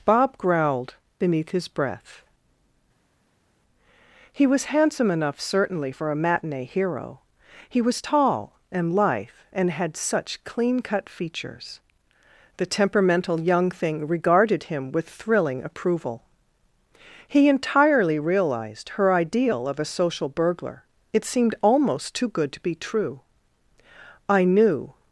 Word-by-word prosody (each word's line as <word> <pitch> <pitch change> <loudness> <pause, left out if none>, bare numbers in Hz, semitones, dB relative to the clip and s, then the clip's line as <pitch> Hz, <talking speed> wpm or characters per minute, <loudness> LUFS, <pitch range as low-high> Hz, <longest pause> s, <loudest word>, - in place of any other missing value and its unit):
Bob 255 +6 +4
growled 150 -9 0 0.2
beneath 165 -5 0
his 180 -3 -2
breath. - - -6 2.1
He 285 - +4
was 275 0 +2
handsome 300 -6 +2
enough 150 -4 -2
certainly 185 -9 -1
for 155 +3 -5
a 150 - -2
matinee 155 -4 -1
hero. 190 +8 -4 0.5
He 245 - 0
was 245 0 0
tall 280 -5 +1
and 175 -1 -2
lithe 205 0 +1 0.2
and 185 -2 0
had 170 -3 -4
such - - -3
clean 245 +1 -1
cut 205 -4 -4
features. 175 -1 -9 0.8
The 185 - -2
temperamental 185 -4 +2
young 180 +1 +2
thing 155 -4 -4
regarded 175 +6 +3
him 135 -6 -7
with 165 +1 -3
thrilling 165 - 0
approval. 160 -11 -4 1.0
He 285 0 +6
entirely 270 - +4
realized 135 - -2
her 195 -3 +3
ideal 220 - 0
of 140 +2 -5
a 150 - -2
social 170 0 -2
burglar. 170 +5 -3 0.3
It 220 -1 +2
seemed 235 -2 +1
almost 255 +6 +3
too 250 - -1
good 155 - -3
to - - -12
be 175 -3 -4
true. 215 +5 -4 1.1
"I 200 -2 +5
knew 205 +5 +3
180 Hz, 125 wpm, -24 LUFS, 160-220 Hz, 2.1 s, He